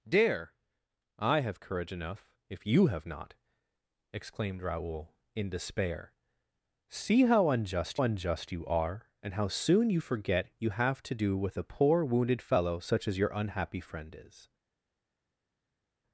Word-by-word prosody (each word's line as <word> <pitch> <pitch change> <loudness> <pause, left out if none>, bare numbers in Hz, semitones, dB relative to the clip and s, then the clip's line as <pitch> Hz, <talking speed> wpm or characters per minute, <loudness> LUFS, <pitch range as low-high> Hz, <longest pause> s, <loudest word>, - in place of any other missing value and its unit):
"Dare! 465 +3 +3 0.7
I 155 - +3
have 105 -8 -5
courage 90 -1 -6
enough, 90 +3 -10
if - - -12
you - - +6
have - - -4
not," - - -11 0.8
exclaimed 95 -4 -6
Raoul, 85 -2 -6 0.2
in 105 -3 -3
despair. 90 0 -5 0.7
"See 235 +6 +4
how 225 -9 +6
unjust 100 - -1
unjust 95 - -1
you 85 -3 -7
are, 85 +6 -2 0.2
and 100 -1 -7
how 105 0 -1
soon 185 - +4
you 170 -6 +2
forget 105 - -1
you 115 -1 -1
have 125 +6 0
to 135 - -5
do 100 -4 0
with 95 -1 -4
a - - -2
poor 160 +4 +3
wounded 120 -2 +1
fellow 85 -1 +1
such 110 +7 -1
as 100 -3 -1
your 105 +2 +2
unhappy 95 -4 -4
friend 80 -2 -12
is. - - -21
100 Hz, 145 wpm, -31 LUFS, 90-125 Hz, 0.8 s, you